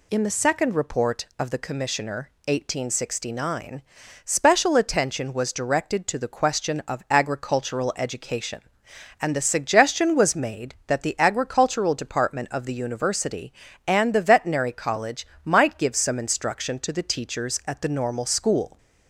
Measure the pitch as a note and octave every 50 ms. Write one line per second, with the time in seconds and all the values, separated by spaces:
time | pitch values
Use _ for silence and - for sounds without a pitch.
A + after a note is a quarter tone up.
0 | _ _ G#3 A3 G#3+ G#3 - - - D4 D#4+ - G#3+ C4 F#3+ D#3 C#3+ _ - B2+
1 | A#2+ A#2+ A#2 - - _ _ - C#3 B2 C3+ B2+ - - C#3 C3+ C3 B2+ - -
2 | G#2+ A2 G2+ A#2 C#3 _ _ _ _ - C#3+ C3+ _ - - C#3 B2+ B2 A#2 -
3 | B2+ - - - - A#2+ A#2 A#2+ C#3 E3 E3+ A#2+ - - C3 C3+ _ _ _ -
4 | - - - - _ - - - - D4 F4 - - F#4 D#4 B3+ A3 - - F3
5 | C3+ C3+ - - C3 C3+ B2+ B2+ B2+ - - - B2+ B2 C#3 D#3+ - _ - G3
6 | F3+ - - C3 B2 A2+ - - - D3+ D3+ - - - D#3 D#3 - - B2+ B2
7 | - _ C#3 C#3+ C#3 C#3+ C#3+ C#3 - - C#3+ C3+ B2+ - C3 B2+ B2+ B2+ - -
8 | C3 A#2+ B2+ B2 - - B2+ A#2 - - - - _ _ _ _ _ - - -
9 | - - - _ - D#3 C#3+ C#3 - - - D#3+ C#3+ - - G#3+ C4 C#4+ - -
10 | E4+ E4 D#4+ C#4+ G#3 D#3+ - E3 B2+ A2+ G#2 G2+ A#2+ C3+ - - _ - C#3+ C#3
11 | - D#3+ - - D#3 F#3 G#3 A#3 C4 - - B3+ C4 B3 - A3+ G3+ F3 D3 -
12 | C#3+ - - C#3+ B2+ - - B2+ A#2+ - - C3+ B2 B2+ B2+ A#2+ B2 A#2+ A#2+ A2+
13 | D3+ F#3 G3 - - - - F2 E2+ B2+ _ - - - - _ _ - F#3 G3+
14 | A3 A#3+ G#3+ G#3+ F3+ F3 A3+ A#3 - F3 D#3+ C#3 B2+ B2 - - - A#2+ A2 A2
15 | A2 A2+ A#2+ - - - - - - E3 E3+ G#3 C#4+ D#4 - - D3+ C3 A#2+ -
16 | - - B2 B2+ A#2+ A#2 - - - A2+ A2 - - - D3 B2+ - - D3+ F3
17 | F3 - - C3+ A#2 - - B2 A#2+ B2 - - _ - C#3 - - D3+ D3 C#3
18 | B2 A#2+ A#2+ A#2+ A#2+ - - - - A3 G#3 C3 F#2 - - _ _ _ _ _
19 | _